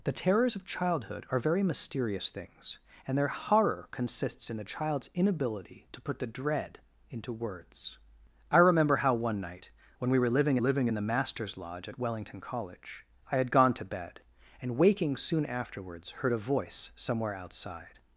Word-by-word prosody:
The - - 0
terrors 220 +6 +3
of 190 -2 -9
childhood 175 - -3
are 130 - +1
very 155 +9 +1
mysterious 130 - 0
things, - - -10 0.3
and 135 - -2
their 140 +1 +3
horror 210 +7 +2
consists 125 -2 -1
in 115 - -5
the 105 - -7
child's 145 +4 -4
inability 140 - -1
to - - -13
put - - -5
the - - -4
dread 135 +6 -4 0.3
into 115 0 -7
words. 110 -7 -7 0.5
I 155 - +6
remember 160 -5 +7
how 135 -2 +3
one 115 -3 -1
night, 90 -1 -10 0.3
when 125 0 -1
we 130 - +5
were 125 -1 +3
living 140 +1 +4
living 130 +1 +2
in 115 - +1
the 105 - -3
Master's 115 -1 -1
Lodge 90 +2 -10
at 130 - -12
Wellington 115 -4 -5
College, - - -9 0.3
I - - +2
had 130 -1 +1
gone 130 -1 +7
to - - -7
bed, - - -9 0.4
and 125 -2 -5
waking 175 -4 +5
soon 155 +2 +3
afterwards 95 - -7
heard 130 -3 -1
a 115 +1 -5
voice 140 -1 +2
somewhere 115 -4 -1
outside. 90 -2 -7
125 Hz, 175 wpm, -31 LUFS, 110-150 Hz, 0.5 s, remember